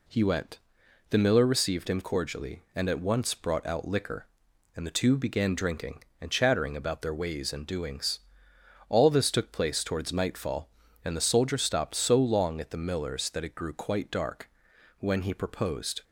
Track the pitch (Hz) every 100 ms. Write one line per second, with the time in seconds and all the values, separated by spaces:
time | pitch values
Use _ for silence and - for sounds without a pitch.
0 | _ 113 101 85 - - _ _ _ _
1 | _ 107 101 113 127 127 - 90 - 95
2 | - 95 82 - - - _ 95 92 82
3 | 92 117 117 - 87 80 - 82 - 98
4 | - - - _ _ _ _ - 85 -
5 | 120 135 123 101 101 90 90 82 - -
6 | - _ 85 - 127 117 73 76 78 80
7 | 80 78 87 76 65 73 76 92 78 69
8 | - - - - - _ - - - 110
9 | 151 147 - - - - 82 71 - 82
10 | 78 90 92 - - 67 - _ _ _
11 | - 85 - 117 123 135 - 82 76 -
12 | - 123 127 107 87 80 76 85 85 87
13 | 71 67 - 82 80 - 82 73 - 104
14 | - 95 73 - - _ _ _ - _
15 | 101 95 92 90 92 - 98 65 - -
16 | _